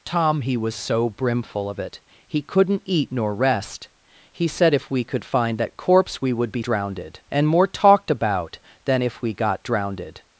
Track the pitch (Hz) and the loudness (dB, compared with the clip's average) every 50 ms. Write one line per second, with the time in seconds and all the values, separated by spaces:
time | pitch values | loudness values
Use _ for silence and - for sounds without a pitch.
0 | _ - 175 175 165 156 156 151 120 131 127 117 110 113 110 - - - 120 113 | _ -2 -2 0 2 2 2 0 0 -2 -2 0 -2 -2 -4 -6 -4 0 0 2
1 | 117 120 101 - 131 123 120 120 117 - - 107 101 101 101 101 95 92 - - | 2 0 -2 -2 -2 0 0 -2 -4 -4 -6 -6 -6 -4 -6 -6 -8 -8 -10 -16
2 | _ _ - - _ _ - 151 143 - - 190 196 170 202 190 _ - 190 160 | _ _ -20 -20 _ _ -6 -6 -4 0 2 2 2 2 0 -4 _ -2 0 0
3 | 131 - 131 127 110 104 104 101 127 135 120 101 95 - - - - - _ _ | 0 0 -2 -2 -2 -2 0 0 2 2 2 0 -4 -10 -14 -16 -18 -20 _ _
4 | _ _ _ - - _ _ - 170 160 - - 180 165 147 131 - - 139 127 | _ _ _ -20 -20 _ _ -4 -4 -4 0 2 4 4 4 2 0 -2 -4 -4
5 | 120 - - 120 - - - 127 117 117 113 107 117 - _ - - - 180 185 | -2 -2 -4 -6 -4 -2 0 0 0 0 0 -2 -4 -6 _ -6 2 4 4 4
6 | 190 - - - 139 131 123 113 120 110 101 120 113 123 117 101 101 101 98 90 | 4 2 -6 -4 -2 -2 0 0 -2 -2 -2 -6 -2 -2 -2 -2 -2 -4 -6 -8
7 | 85 80 - - _ _ - 143 151 151 160 170 185 190 - - - 202 202 196 | -10 -12 -16 -20 _ _ -2 0 2 4 4 4 2 2 0 4 6 6 6 6
8 | _ - 147 113 120 107 101 92 85 80 - - _ - - _ _ - 131 123 | _ -2 -2 0 0 0 0 -2 -4 -6 -12 -20 _ -20 -20 _ _ 0 0 2
9 | 123 120 - - - 113 104 - 113 107 95 - _ - 120 104 101 101 98 92 | 0 -2 -2 -2 -6 -6 -2 0 0 0 0 -2 _ -2 -2 0 0 -4 -6 -8
10 | 85 80 80 - _ _ _ | -10 -12 -14 -20 _ _ _